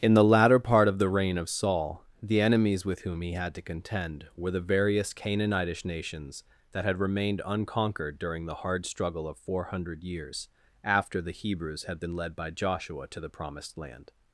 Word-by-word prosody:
In 110 -1 +7
the 105 - +10
latter 110 +4 +9
part 120 -4 +6
of 100 -1 +2
the 100 -2 +3
reign 95 -2 +1
of 85 -1 -4
Saul - - -1 0.2
the 110 0 +3
enemies 105 -4 +4
with 95 -2 -3
whom 85 -2 -6
he 85 0 -5
had 90 0 -4
to - - -11
contend 85 -2 -7
were 90 +1 -4
the 95 0 -2
various 100 +2 +2
Canaanitish 100 -5 -1
nations 80 -4 -7 0.3
that - - -4
had 95 -2 +1
remained 100 +1 0
unconquered 105 -6 -2
during 85 0 -5
the 75 - -8
hard 90 -1 -2
struggle 85 -2 -4
of 75 - -10
four 90 -2 -4
hundred 85 -4 -7
years 85 -4 -8 0.4
after 100 -2 +2
the 85 0 -7
Hebrews 85 -7 -5
had 90 -4 -8
been 85 +1 -6
led 85 -2 -6
by 80 -1 -6
Joshua 95 +1 -4
to - - -11
the - - -9
promised - - -11
land. 70 -7 -14
90 Hz, 195 wpm, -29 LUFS, 85-100 Hz, 0.4 s, the